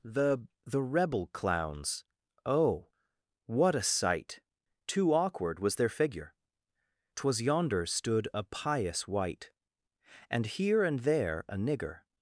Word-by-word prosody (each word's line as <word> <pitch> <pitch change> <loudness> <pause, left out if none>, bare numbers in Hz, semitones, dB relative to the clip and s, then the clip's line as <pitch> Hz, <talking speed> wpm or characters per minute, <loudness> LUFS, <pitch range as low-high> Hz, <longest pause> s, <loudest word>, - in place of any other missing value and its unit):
The 135 +1 +1 0.2
the 140 - 0
rebel 135 - +1
clowns, 80 -6 -2 0.4
oh! - - +2 0.6
what - - +4
a - - 0
sight! - - +1 0.4
Too 190 -5 +2
awkward 160 - +1
was 100 +1 +1
their 120 -2 +2
figure. 105 - -2 0.8
'Twas 135 -5 +1
yonder 145 - +2
stood 110 +1 +1
a 105 0 -4
pious 115 - -2
wight, 95 -3 -4 0.8
And 120 -1 0
here 200 - +2
and 150 -7 +1
there 120 - +1
a 100 - -8
nigger. 135 +9 -3
120 Hz, 125 wpm, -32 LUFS, 95-150 Hz, 0.8 s, what